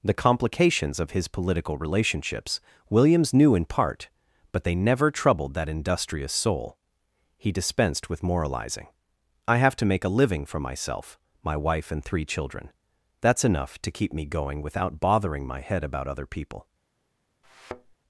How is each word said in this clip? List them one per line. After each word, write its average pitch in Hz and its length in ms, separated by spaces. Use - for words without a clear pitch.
The 107 120
complications 123 840
of 80 120
his 92 160
political 85 500
relationships - 800
Williams 143 460
knew 143 180
in 85 120
part, - 440
but 87 120
they 87 100
never 123 380
troubled 73 420
that 78 160
industrious 78 640
soul. - 460
He - 140
dispensed 90 580
with 85 140
moralizing. 73 640
"I 117 100
have 131 180
to - 100
make 95 180
a 98 120
living 101 320
for - 120
myself, 64 600
my 78 120
wife 78 360
and 78 120
three 80 220
children. - 460
That's 120 240
enough 82 360
to - 120
keep - 220
me 78 120
going 73 360
without 78 400
bothering 90 440
my 64 140
head 80 240
about 67 240
other 69 200
people." - 420